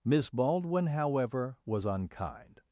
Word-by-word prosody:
Miss 140 +1 +4
Baldwin, 170 +7 +2
however, 130 -4 0
was 110 -2 -2
unkind. 95 -4 -5
130 Hz, 110 wpm, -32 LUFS, 110-150 Hz, -, Miss